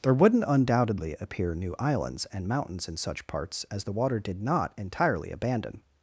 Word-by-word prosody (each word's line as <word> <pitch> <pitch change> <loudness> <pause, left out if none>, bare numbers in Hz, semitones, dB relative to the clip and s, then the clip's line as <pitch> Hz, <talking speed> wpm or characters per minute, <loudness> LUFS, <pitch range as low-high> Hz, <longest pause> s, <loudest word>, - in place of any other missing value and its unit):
There 130 - +6
wouldn't 215 - +7
undoubtedly 120 - +3
appear 100 -4 -3
new 90 +2 -5
islands 120 - -1
and 95 -2 -7
mountains 100 -8 -2
in 85 -2 -9
such 85 - -2
parts - - -3
as 100 -1 -4
the - - -6
water 120 +2 0
did 100 -2 -7
not 160 +9 +1
entirely 100 -4 0
abandon. 115 -2 -3
105 Hz, 180 wpm, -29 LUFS, 95-130 Hz, -, wouldn't